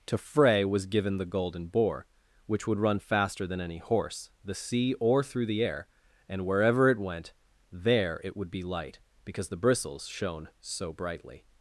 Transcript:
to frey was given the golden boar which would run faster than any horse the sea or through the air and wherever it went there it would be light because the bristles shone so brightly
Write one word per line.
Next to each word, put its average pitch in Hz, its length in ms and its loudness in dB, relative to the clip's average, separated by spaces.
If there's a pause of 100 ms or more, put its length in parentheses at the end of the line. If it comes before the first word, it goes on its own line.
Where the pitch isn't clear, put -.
to 117 100 0
frey 113 480 6
was 98 200 0
given 98 320 0
the 92 80 -2
golden 87 420 -4
boar 90 380 2 (400)
which 107 220 -2
would 107 120 0
run 104 200 2
faster 101 480 0
than 92 140 -4
any 85 160 -6
horse 82 520 -2 (140)
the 95 120 -6
sea 123 440 -2
or 127 240 4
through 127 220 -4
the 107 180 -2
air 78 260 -4 (400)
and 95 180 -6
wherever 117 440 6
it 120 80 4
went 90 360 -6 (380)
there 92 520 2
it 92 120 -8
would 95 140 -6
be 92 140 -6
light 85 360 -6 (260)
because 98 240 -6
the 95 80 -6
bristles 90 500 0
shone 80 420 -6 (120)
so - 320 -8
brightly 82 540 -8 (140)